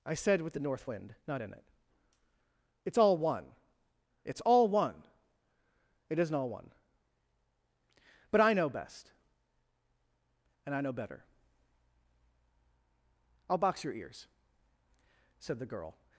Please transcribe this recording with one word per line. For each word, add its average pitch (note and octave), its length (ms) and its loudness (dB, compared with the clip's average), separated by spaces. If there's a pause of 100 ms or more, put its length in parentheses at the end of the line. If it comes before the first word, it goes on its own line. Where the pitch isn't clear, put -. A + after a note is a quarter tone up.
"I D3+ 80 -6
said F#3+ 280 2
with D#3+ 120 -6
the D3+ 60 -6
North C#3 300 -4
Wind, G2+ 280 -10 (120)
not C3+ 160 -6
in G2 120 -10
it." - 120 -20 (1200)
"It's F#3+ 120 -2
all G3+ 200 8
one." C3 360 -2 (720)
"It's - 160 -10
all A#3+ 280 6
one." C#3+ 360 0 (1040)
"It D#3 100 -2
isn't D#3 160 0
all C3+ 140 -2
one." F#2 220 -12 (1600)
"But G#3+ 100 6
I A3 120 6
know E3+ 160 2
best." - 440 -10 (1500)
"And C#3+ 100 -4
I C#3 60 -2
know C3+ 120 -4
better. A2+ 320 -10 (2250)
I'll F#3 80 2
box F3+ 280 0
your C3+ 80 -4
ears," F#2+ 340 -12 (1120)
said C3+ 200 -8
the B2+ 80 -10
girl. F2 300 -12 (220)